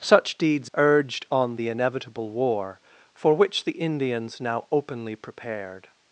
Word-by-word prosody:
Such 205 - +6
deeds 150 -6 +1
urged 145 -3 +4
on 125 -3 +1
the 115 0 -4
inevitable 120 -2 -3
war, 105 -6 -2 0.3
for 155 -1 +4
which 205 +1 +3
the 335 - -4
Indians 130 -8 -3
now 115 -2 -3
openly 120 -7 -2
prepared. 100 -4 -11
125 Hz, 135 wpm, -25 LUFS, 115-145 Hz, 0.3 s, Such